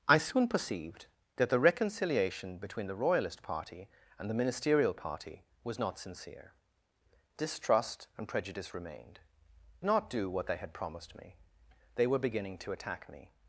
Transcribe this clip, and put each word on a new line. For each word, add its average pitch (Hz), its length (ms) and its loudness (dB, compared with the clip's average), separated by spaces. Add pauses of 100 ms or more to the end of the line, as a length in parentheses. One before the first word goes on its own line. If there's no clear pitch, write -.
I 143 100 10
soon 247 300 4
perceived 90 600 -4 (300)
that 123 120 4
the 123 100 6
reconciliation 139 960 2
between 98 300 -6
the 95 80 -4
Royalist 120 460 0
Party 85 460 -8 (320)
and 101 100 -4
the 110 40 0
Ministerial 123 600 4
Party 78 500 -8 (200)
was 117 160 -4
not 104 200 0
sincere; - 540 -14 (840)
distrust - 720 0 (100)
and 107 100 -6
prejudice 95 480 -6
remained; 82 460 -12 (640)
not 214 260 0
do 101 200 0
what 90 180 -2
they 87 100 -2
had 80 160 -10
promised 82 420 -8
me: - 220 -18 (580)
they 120 120 2
were 131 120 2
beginning 104 400 -2
to - 120 -8
attack - 380 -8
me. 71 220 -18 (180)